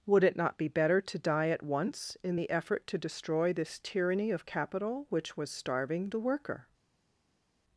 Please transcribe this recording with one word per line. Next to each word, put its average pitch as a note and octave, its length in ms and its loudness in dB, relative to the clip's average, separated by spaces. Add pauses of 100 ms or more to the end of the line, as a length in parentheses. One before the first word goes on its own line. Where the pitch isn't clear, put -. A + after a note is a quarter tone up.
Would G3+ 160 8
it F#3 120 6
not E3+ 220 0
be D#3 100 0
better D#3+ 320 4
to F#3+ 200 -6
die D#3 300 2
at E3 140 0
once D3+ 600 -2
in F3+ 140 0
the E3+ 160 -2
effort - 340 -2
to F#3+ 140 -4
destroy E3 520 0
this D#3+ 280 -4
tyranny F#3+ 500 0
of F3 160 -4
capital, G#3 640 -4
which - 260 -2
was D3+ 140 -6
starving D3 600 -2
the A3+ 100 -4
worker? B3+ 480 -4 (1080)